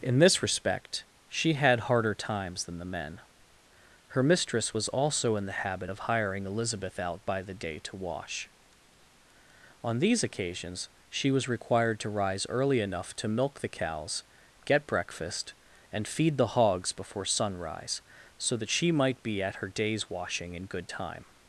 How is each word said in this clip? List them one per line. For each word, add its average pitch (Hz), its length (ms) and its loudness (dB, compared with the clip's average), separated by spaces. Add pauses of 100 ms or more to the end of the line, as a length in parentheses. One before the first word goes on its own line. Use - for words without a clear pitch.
In 123 140 4
this 175 240 8
respect, - 640 -2 (260)
she - 240 2
had 135 280 6
harder 110 340 2
times 95 480 -4
than 85 160 -8
the 87 60 -8
men. 90 340 -6 (880)
Her 131 140 2
mistress 143 520 2
was 107 140 -2
also 131 480 2
in 101 100 -2
the 95 200 -6
habit 92 260 -4
of 95 100 -8
hiring 101 460 0
Elizabeth 101 540 -4
out 87 260 -4
by 95 160 -2
the 95 140 -10
day 80 300 -8
to - 100 -10
wash. 90 520 -8 (1400)
On 117 160 0
these 214 240 4
occasions 90 640 -6 (220)
she - 220 0
was 135 180 2
required 117 520 2
to 110 80 -4
rise 98 380 0
early 131 320 2
enough 92 360 -2
to - 120 -4
milk 120 340 0
the 113 60 -4
cows, 80 560 -4 (420)
get 147 200 4
breakfast, - 680 -4 (380)
and 107 160 -4
feed 156 300 2
the 120 160 2
hogs 98 400 4
before 95 320 -8
sunrise, 87 760 -4 (360)
so - 180 0
that 110 140 -4
she 170 220 2
might 135 320 2
be 104 180 -2
at 95 160 -2
her 98 140 -6
day's 107 400 -2
washing 87 420 -6
in 87 120 -8
good 90 260 -8
time. 82 380 -10 (220)